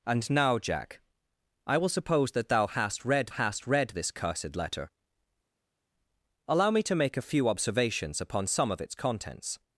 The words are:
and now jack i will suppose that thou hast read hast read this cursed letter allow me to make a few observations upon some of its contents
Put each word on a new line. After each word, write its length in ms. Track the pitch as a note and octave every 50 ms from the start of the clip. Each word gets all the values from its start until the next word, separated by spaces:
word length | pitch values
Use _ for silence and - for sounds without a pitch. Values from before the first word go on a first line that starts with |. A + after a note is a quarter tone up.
| _
and 220 | A#2 A#2+ A#2+ A2 -
now 280 | C#3 C#3+ C#3+ C3 B2
jack 440 | A2+ - - E2+ C#2+ A1+ _ - - _ _ _ _ _ _ _ _ _ _ _ _ _
i 100 | - C3+
will 120 | D#3+ F3+ F#3
suppose 420 | - F#3 - - E3 D3 C#3 B2
that 180 | - A#2+ A2+ -
thou 180 | B2 A2+ G#2
hast 380 | G2 - C3+ G#2+ G2+ - - -
read 260 | A#2 C#3 C#3+ B2+ -
hast 380 | - - A#2 G#2+ G#2 - -
read 260 | A#2+ C3+ C#3+ C3 -
this 180 | - F2 D#2+ -
cursed 440 | - - - E2+ D#2+ - - D#2 C#2
letter 340 | F2 E2 - - - C#2+ - _ _ _ _ _ _ _ _ _ _ _ _ _ _ _ _ _ _ _ _ _ _ _ _ _ _ _ _ _ _ _
allow 240 | - D#3 E3+ G3 G#3+
me 120 | G#3+ A3 G#3
to 120 | - F#3+
make 220 | E3 D3 C3 -
a 120 | C#3 - -
few 180 | - D3 B2+
observations 720 | A2+ G#2 - - A#2+ G2+ A#2+ B2 A#2 - - F#2 D2+ D2+ -
upon 280 | F2 - - G2+ G2
some 260 | F#2 - - C#3+ A2
of 100 | F#2+ -
its 140 | E2 - -
contents 640 | - - B2+ A#2 G2+ - - A#1+ G#1+ - - - - _ _ _